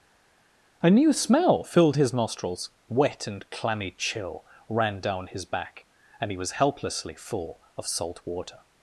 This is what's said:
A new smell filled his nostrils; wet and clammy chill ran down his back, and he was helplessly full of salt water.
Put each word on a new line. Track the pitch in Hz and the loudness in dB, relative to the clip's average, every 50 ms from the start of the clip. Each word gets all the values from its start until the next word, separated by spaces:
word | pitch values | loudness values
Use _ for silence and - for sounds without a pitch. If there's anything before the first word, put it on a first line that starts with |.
| _ _ _ _ _ _ _ _ _ _ _ _ _ _ _ _ | _ _ _ _ _ _ _ _ _ _ _ _ _ _ _ _
A | - 170 | 6 6
new | 196 233 302 320 | 8 8 8 6
smell | 262 - - - 226 311 370 311 139 - | 4 2 4 4 4 4 6 4 4 2
filled | - - - 175 170 151 131 | 0 2 4 6 6 6 4
his | 143 143 117 | 4 2 2
nostrils; | 117 123 113 107 - - - 90 90 - - - _ _ _ | 2 0 -2 -2 -4 -6 -6 -6 -6 -6 -10 -14 _ _ _
wet | _ 110 127 147 127 - _ - | _ 2 2 2 2 0 _ -12
and | 117 101 95 - _ | -10 -10 -12 -14 _
clammy | - - - 113 110 104 101 92 - | -12 -6 -4 -4 -2 -2 -4 -8 -6
chill | - - - - 113 98 85 78 - _ _ - - _ - | -6 -8 -6 -6 -6 -8 -8 -10 -12 _ _ -20 -20 _ -4
ran | 110 113 113 107 101 95 | -2 0 0 0 -2 -4
down | - 104 95 92 92 - | -4 -4 -4 -4 -8 -10
his | - 98 87 | -10 -12 -8
back, | _ - 90 85 - _ - _ _ _ _ _ _ _ _ | _ -6 -6 -6 -8 _ -20 _ _ _ _ _ _ _ _
and | 117 104 | -6 -6
he | 98 | -4
was | 90 92 92 | -6 -6 -8
helplessly | - - 139 143 - - - 95 - - - 82 78 | 0 0 0 0 0 -4 -8 -8 -8 -8 -10 -10 -14
full | - - - 123 98 82 80 - _ _ _ _ - | -14 -10 -8 -6 -6 -6 -8 -12 _ _ _ _ -10
of | - | -8
salt | - - - 87 85 90 - _ | -6 -6 -6 -6 -6 -8 -10 _
water. | 87 87 90 85 - - - _ _ _ _ | -8 -8 -8 -8 -12 -16 -20 _ _ _ _